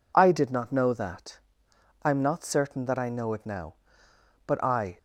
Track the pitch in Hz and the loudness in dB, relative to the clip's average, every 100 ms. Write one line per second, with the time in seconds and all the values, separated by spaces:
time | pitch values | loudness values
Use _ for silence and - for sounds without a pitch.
0 | _ - 185 160 131 127 117 135 127 117 | _ 6 6 6 0 0 -2 0 0 0
1 | 98 90 - - _ _ _ _ _ _ | -6 -8 -18 -20 _ _ _ _ _ _
2 | 151 139 139 160 - 151 139 135 123 127 | -2 0 0 -2 -2 0 0 -4 -4 -4
3 | 123 120 113 107 110 98 80 - _ _ | -4 -4 -4 -6 -6 -8 -10 -16 _ _
4 | _ _ _ _ - 147 127 123 101 - | _ _ _ _ -4 -2 0 0 -2 -6